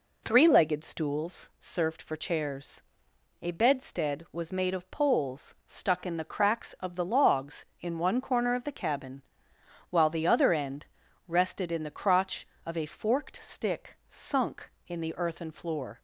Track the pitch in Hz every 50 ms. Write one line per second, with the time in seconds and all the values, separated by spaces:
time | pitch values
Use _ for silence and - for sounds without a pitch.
0 | _ _ _ _ _ - 220 247 302 339 277 190 160 156 156 147 - - - -
1 | 156 147 143 151 156 180 - - - - _ _ - - - 180 160 160 160 -
2 | - - 156 151 - - 175 156 151 147 139 135 143 - - - _ _ _ _
3 | _ _ _ _ _ _ _ _ - 175 170 165 220 254 277 254 - - - -
4 | 156 147 143 151 165 _ - 170 165 - 185 185 185 180 185 180 - _ - -
5 | 294 285 247 165 143 131 127 139 - - - _ _ _ - - - - 180 -
6 | - 185 170 165 156 _ - - 208 202 214 - - - - _ - 185 180 180
7 | 175 180 220 269 294 220 147 135 135 143 - - - _ _ _ - 175 170 165
8 | 165 180 208 254 - - 254 240 240 247 247 247 240 294 - - - 160 147 139
9 | 139 131 131 139 _ _ _ _ _ _ _ _ _ _ - - - _ - 170
10 | 160 156 165 160 160 170 220 254 294 220 170 151 143 135 135 147 - _ _ _
11 | _ _ _ _ _ - 165 175 180 180 - - 185 165 170 160 156 151 _ -
12 | - 202 180 185 190 - - - - _ _ _ _ 165 165 165 156 151 - -
13 | - 214 240 285 285 - - - - - - - - 202 175 - _ - - _
14 | _ _ - - - - - 269 233 147 - - - - _ _ _ - 175 170
15 | 165 160 160 - 175 170 160 - 165 160 - - - 170 160 151 127 104 117 -